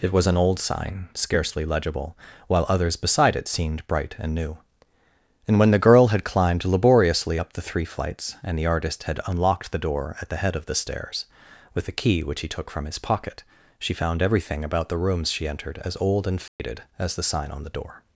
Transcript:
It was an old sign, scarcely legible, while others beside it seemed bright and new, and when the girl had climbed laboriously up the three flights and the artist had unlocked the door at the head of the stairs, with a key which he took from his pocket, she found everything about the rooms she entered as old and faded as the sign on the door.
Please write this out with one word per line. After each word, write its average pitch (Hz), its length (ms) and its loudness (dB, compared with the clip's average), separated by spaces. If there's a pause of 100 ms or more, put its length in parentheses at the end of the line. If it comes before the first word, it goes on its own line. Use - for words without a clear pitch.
It 95 100 0
was 92 140 4
an 90 120 4
old 90 220 4
sign, - 540 -6
scarcely - 500 -2
legible, 78 540 -4 (300)
while 87 200 4
others 90 280 2
beside - 400 2
it - 140 -6
seemed 78 420 -4
bright 76 280 -2
and 80 160 -4
new, 78 220 -4 (880)
and 107 140 4
when 107 120 8
the 104 140 4
girl 123 220 10
had 104 160 2
climbed 87 400 2
laboriously 92 760 4
up 82 200 -4
the - 80 -8
three 85 240 -4
flights - 480 -8 (100)
and 85 140 -2
the 80 80 0
artist 82 380 -2
had 78 200 -4
unlocked 90 480 0
the 85 60 -4
door 73 420 -4
at - 80 -10
the 82 80 -6
head 92 180 -2
of - 120 -6
the 78 80 -6
stairs, - 500 -6 (480)
with - 160 -4
a - 40 -10
key 90 300 0
which 71 180 -6
he 78 80 -8
took - 200 -10
from 73 160 -6
his 76 140 -8
pocket, - 440 -4 (360)
she - 160 -4
found 82 260 -2
everything 90 420 0
about 80 280 -2
the 85 80 -2
rooms 87 320 0
she 76 180 -4
entered - 340 -8
as 90 160 -6
old 98 280 0
and 92 160 -2
faded - 400 -10 (160)
as 90 180 -4
the 82 60 -4
sign 73 280 -2
on 73 140 -10
the 76 60 -12
door. - 320 -12 (140)